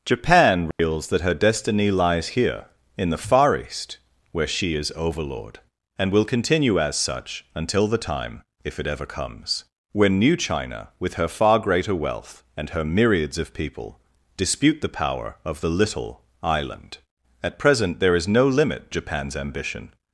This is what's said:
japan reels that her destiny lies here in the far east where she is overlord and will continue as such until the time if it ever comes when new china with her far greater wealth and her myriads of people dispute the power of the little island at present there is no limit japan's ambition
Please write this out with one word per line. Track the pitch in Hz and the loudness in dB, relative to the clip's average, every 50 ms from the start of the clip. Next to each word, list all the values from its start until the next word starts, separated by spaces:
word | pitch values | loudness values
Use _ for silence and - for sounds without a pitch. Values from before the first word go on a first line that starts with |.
| _ | _
japan | - 127 120 - - 175 180 156 117 95 87 85 | 0 -2 0 4 6 6 8 8 6 4 2 0
reels | 78 - - 82 80 80 78 76 | -4 -2 0 0 0 0 -2 -2
that | - 98 85 | -2 -2 0
her | 82 92 85 | 2 0 0
destiny | 73 104 107 113 - - 120 107 104 104 101 | 4 2 2 2 2 -2 -2 0 2 2 2
lies | 98 92 90 87 85 85 80 - | 2 2 2 2 2 0 -4 -4
here | - 127 120 82 58 52 - _ _ _ _ _ _ | -2 0 0 0 -2 -6 -12 _ _ _ _ _ _
in | - 98 85 | -4 -2 -2
the | 78 76 | -2 -4
far | - - 131 131 143 143 95 | 0 2 4 4 4 4 2
east | 64 - - - - - - - _ _ _ _ _ _ _ | -2 -4 -10 -12 -14 -12 -14 -18 _ _ _ _ _ _ _
where | - 82 76 | -4 -4 -4
she | 73 - - 101 87 78 | -2 -2 -4 -2 -2 -2
is | 73 76 - - | -4 -4 -6 -6
overlord | 80 82 82 73 82 78 69 65 55 52 53 - - _ _ _ _ _ _ _ - | -4 -4 -4 -4 -4 -8 -8 -8 -10 -12 -14 -18 -20 _ _ _ _ _ _ _ -4
and | 98 95 | -2 2
will | 95 104 107 | 4 2 2
continue | - 135 120 110 - 160 160 147 123 98 85 | 2 0 -2 2 2 2 2 4 2 2 2
as | 78 73 71 | 2 0 -2
such | - - - 67 64 - - - - _ _ _ | -4 -4 -4 -4 -6 -8 -12 -14 -14 _ _ _
until | 80 80 80 - 98 104 | -6 -6 -2 0 0 2
the | 104 117 110 | 2 0 -2
time | - - 78 65 60 60 57 - _ _ _ _ _ | -2 -4 -6 -6 -6 -8 -10 -14 _ _ _ _ _
if | 78 - - | -8 -6 -4
it | 71 | -4
ever | 73 73 69 71 | -4 -4 -6 -8
comes | - - - 67 58 57 55 - - - - - _ _ _ _ _ | -10 -8 -8 -8 -8 -10 -14 -8 -8 -8 -8 -8 _ _ _ _ _
when | - 104 101 98 95 | 2 4 4 4 6
new | 95 107 139 175 | 4 4 4 2
china | 170 - - 87 71 65 62 60 53 52 - _ _ | 2 -2 -4 -4 -4 -6 -8 -10 -14 -14 -16 _ _
with | 90 90 - | -6 -6 -2
her | - 85 | -2 -4
far | 82 - - 110 107 110 113 | -4 0 2 4 4 4 4
greater | - 101 90 92 87 107 98 | 4 2 2 2 2 0 -2
wealth | 85 73 67 60 55 - - - - _ _ _ | -2 -2 -4 -6 -6 -12 -16 -20 -20 _ _ _
and | - 76 73 | -10 -10 -6
her | - 85 78 | -4 -4 -2
myriads | 76 82 101 117 117 104 85 76 73 71 | 0 2 4 4 4 4 2 0 -2 -4
of | 80 80 - _ | -6 -8 -8 _
people | - 80 69 _ - 57 52 - _ _ _ _ _ _ _ _ | -8 -8 -8 _ -12 -14 -14 -14 _ _ _ _ _ _ _ _
dispute | - 95 - - - 143 151 147 156 | -4 -2 -2 0 2 2 2 2 2
the | - | -6
power | 90 - - 82 69 67 64 57 55 - _ _ | -8 -4 -4 -4 -4 -4 -4 -8 -10 -14 _ _
of | 85 78 - | -8 -8 -4
the | - 82 | -2 -2
little | 82 90 107 101 - 67 60 55 57 _ _ _ _ _ | 2 2 0 0 0 -8 -8 -10 -12 _ _ _ _ _
island | - 85 78 78 71 64 50 - - - - - _ _ _ _ _ _ _ _ - | -2 -2 -2 -2 -2 -6 -10 -14 -16 -20 -20 -20 _ _ _ _ _ _ _ _ -8
at | 123 - | -8 -6
present | - - 147 143 113 107 90 85 - | 2 4 4 4 4 2 -2 0 2
there | 95 92 87 | 2 4 4
is | 87 82 | 4 2
no | 98 104 120 131 | 2 2 4 4
limit | 139 131 139 156 120 71 - - _ | 4 4 2 2 0 -2 -6 -10 _
japan's | - 85 - - 80 73 69 69 69 | -8 -6 -6 -4 -6 -6 -6 -6 -8
ambition | 73 69 71 64 69 65 - - 57 53 - _ _ _ _ | -8 -8 -6 -8 -8 -8 -8 -10 -10 -14 -16 _ _ _ _